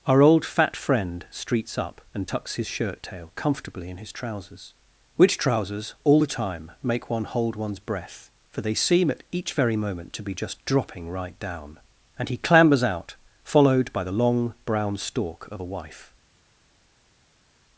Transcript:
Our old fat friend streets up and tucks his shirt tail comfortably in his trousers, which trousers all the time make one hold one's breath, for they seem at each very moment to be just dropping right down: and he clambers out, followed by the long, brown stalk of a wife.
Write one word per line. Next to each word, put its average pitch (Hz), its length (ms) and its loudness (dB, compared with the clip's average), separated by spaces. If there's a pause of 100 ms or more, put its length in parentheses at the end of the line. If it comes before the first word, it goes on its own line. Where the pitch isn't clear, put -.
Our 135 160 8
old 156 200 8
fat - 320 0
friend 90 540 0
streets - 480 -4
up 95 240 -6 (120)
and 98 140 -4
tucks - 300 -6
his 117 140 -6
shirt - 340 -6
tail 85 320 -14
comfortably 95 560 -4
in 90 60 -10
his 104 160 -14
trousers, 104 640 -12 (420)
which 185 200 6
trousers 107 580 -2 (100)
all 151 160 8
the 156 80 4
time 87 440 -6 (120)
make 120 260 -2
one 113 160 -2
hold 117 300 -2
one's 104 240 -6
breath, - 500 -8 (220)
for - 100 -6
they 110 140 -2
seem 175 340 2
at - 220 -4
each 175 220 -6
very 117 220 2
moment 101 380 -4
to 107 100 -12
be 98 120 -6
just - 320 -8
dropping 104 420 -2
right 90 300 -8
down: 80 400 -10 (400)
and 123 100 -4
he 123 80 -4
clambers 160 460 6
out, 92 320 -4 (280)
followed 131 480 4
by 95 120 -4
the 90 80 -6
long, 120 420 0 (140)
brown 107 300 -2
stalk - 540 -6
of 101 120 -10
a 90 40 -6
wife. 87 460 -12 (1700)